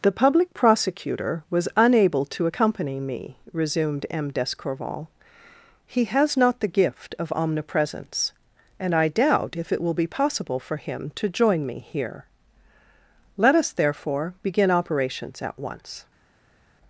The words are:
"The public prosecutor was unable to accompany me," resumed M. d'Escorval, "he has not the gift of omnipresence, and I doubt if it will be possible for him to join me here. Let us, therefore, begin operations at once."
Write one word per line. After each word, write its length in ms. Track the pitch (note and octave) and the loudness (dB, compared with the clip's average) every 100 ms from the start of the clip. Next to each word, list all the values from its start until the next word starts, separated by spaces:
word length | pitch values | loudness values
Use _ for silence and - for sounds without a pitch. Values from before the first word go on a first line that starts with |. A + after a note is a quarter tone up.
"The 80 | G3 | 0
public 420 | - C4+ D#4 F4+ | 4 4 4 0
prosecutor 880 | - A#3 A3 - - - B2 G2 D#3+ _ | 2 4 4 0 -6 -6 -4 -4 -4 _
was 180 | F3 E3+ - | -2 0 4
unable 480 | A#3+ A#3+ F#3+ C#3+ | 6 6 4 2
to 220 | C#3 - | -2 -2
accompany 560 | E3 - A3 A3 D3 C3+ | -2 2 0 2 -6 -4
me," 360 | C3+ B2+ - - - | -6 -6 -8 -16 -10
resumed 540 | E3 D#3 D#3+ D#3 C#3+ - | -4 -2 0 -2 -4 -4
M. 220 | D#3+ C#3+ | -4 -4
d'Escorval, 800 | C3 B2 - D3 C3+ B2 - E3 _ _ - - - _ _ | -4 -4 -4 -8 -6 -6 -8 -12 _ _ -20 -20 -20 _ _
"he 200 | _ B3 | _ -2
has 320 | A#3 C4 D4 C4+ | 0 2 2 4
not 240 | B3 - | 2 2
the 80 | G3 | -2
gift 460 | G3 D#3+ - - - | 2 2 0 -16 -8
of 140 | E3 | -4
omnipresence, 960 | - D#3+ D3+ D3+ E3 D3+ - - - - _ _ _ _ _ | -2 0 -2 -2 0 0 -4 -10 -6 -6 _ _ _ _ _
and 160 | F#3 | 0
I 140 | E3 D#3+ | 2 2
doubt 480 | D#3 C#4+ - - E3+ | 2 2 2 -2 -6
if 160 | E3 | -4
it 80 | - | -2
will 120 | E3+ | 0
be 140 | E3 E3 | 0 -2
possible 540 | - C#4+ - F3+ C3 | 0 -2 -2 -4 -6
for 160 | - D3+ | -4 -8
him 340 | - C3 D3+ - | -6 -8 -8 -4
to 100 | G#3 | -4
join 400 | F3+ A#3 E3+ C#3 | 2 2 2 -2
me 120 | A#2+ | -8
here. 460 | - D#3 A#2 - - _ _ _ _ _ _ _ _ _ _ - | -8 -6 -6 -8 -18 _ _ _ _ _ _ _ _ _ _ 2
Let 200 | A3+ D#4+ | 4 4
us, 160 | - | 2
therefore, 600 | - D3 D3 D3+ C#3 E3 - | 0 0 0 -4 -4 -4 -6
begin 300 | G3 F3+ F#3+ | -4 2 4
operations 720 | F3 E3+ D3 C3 - - - | 2 2 -2 -2 -4 -12 -10
at 160 | B2+ - | -10 -8
once." 460 | C3+ A#2+ - - _ _ _ _ _ _ _ _ | -12 -12 -16 -20 _ _ _ _ _ _ _ _